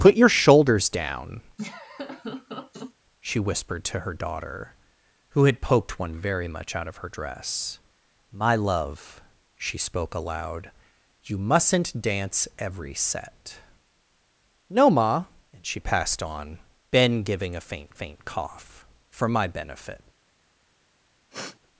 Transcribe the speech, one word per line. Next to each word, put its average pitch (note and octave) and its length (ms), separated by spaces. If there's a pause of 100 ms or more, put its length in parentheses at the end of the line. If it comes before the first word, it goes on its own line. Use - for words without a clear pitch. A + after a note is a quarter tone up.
"Put G3+ 140
your A#3 140
shoulders C#3 600
down," D2+ 520 (1800)
she - 180
whispered F#2+ 460
to - 160
her F2 140
daughter, D#2+ 600 (580)
who C#3+ 120
had C#3 160
poked - 400
one E2 180
very F#2 300
much E2 260
out E2+ 140
of - 160
her F2 60
dress. - 680 (540)
"My A2+ 240
love," F2 680 (320)
she - 220
spoke - 380
aloud, E2 580 (500)
"you G#2+ 140
mustn't C#3+ 640
dance G2 480 (100)
every F2+ 360
set." - 640 (1120)
"No, B3+ 200
ma," B2+ 360 (260)
and F2 140
she - 120
passed - 440
on, D#2 380 (300)
Ben A#2+ 320
giving F#2+ 320
a F2 140
faint D2 300
faint - 300
cough, - 600 (220)
for A#2 220
my A2 180
benefit. - 560 (1800)